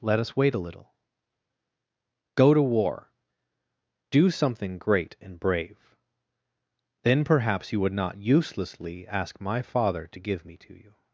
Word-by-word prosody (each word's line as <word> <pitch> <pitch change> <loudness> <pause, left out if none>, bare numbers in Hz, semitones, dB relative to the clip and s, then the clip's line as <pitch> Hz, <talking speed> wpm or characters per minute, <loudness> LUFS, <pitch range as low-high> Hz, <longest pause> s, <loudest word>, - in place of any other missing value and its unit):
Let 110 -1 +1
us 115 - -5
wait 135 -1 +3
a - - -1
little. 85 -2 -13 1.4
Go 135 +3 +8
to 150 - +6
war. 120 -6 0 1.0
Do 165 +7 +5
something 115 - -3
great 95 -4 0
and 95 -4 -17
brave. 90 -3 -4 1.1
Then 130 +5 +4
perhaps 115 - +1
you 110 - -1
would 95 0 0
not 95 -1 -4
uselessly 95 - -1
ask 95 -4 -5
my 105 +5 -3
father 100 -10 -2
to 90 - -17
give 95 -2 -6
me 85 0 -19
to - - -23
you." 105 -2 -27
105 Hz, 145 wpm, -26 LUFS, 95-125 Hz, 1.4 s, Go